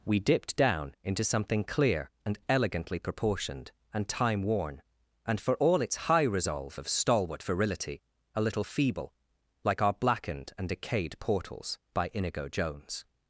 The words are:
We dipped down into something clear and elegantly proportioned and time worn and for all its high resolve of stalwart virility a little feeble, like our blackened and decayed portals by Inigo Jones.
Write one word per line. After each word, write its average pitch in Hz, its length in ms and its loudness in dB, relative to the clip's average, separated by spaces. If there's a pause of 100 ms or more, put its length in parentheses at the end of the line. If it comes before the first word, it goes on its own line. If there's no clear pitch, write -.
We 107 140 4
dipped - 360 2
down 80 480 2
into 98 200 0
something 107 400 0
clear 104 460 0 (160)
and 104 140 -2 (100)
elegantly 95 500 0
proportioned 92 720 -4 (220)
and 104 140 -2
time 110 360 0
worn 87 380 -2 (440)
and 110 140 0
for - 180 0
all 165 260 4
its - 160 -2 (100)
high 165 160 6
resolve 82 560 -2
of 71 100 -10
stalwart 95 540 0
virility 92 600 -2 (340)
a 107 60 0
little 107 220 0
feeble, 95 500 0 (500)
like 101 180 2
our 101 120 4
blackened 101 680 -2
and 92 100 -2
decayed 92 520 -2
portals - 580 -2 (160)
by 90 180 0
Inigo 82 380 -4
Jones. 78 560 -4 (240)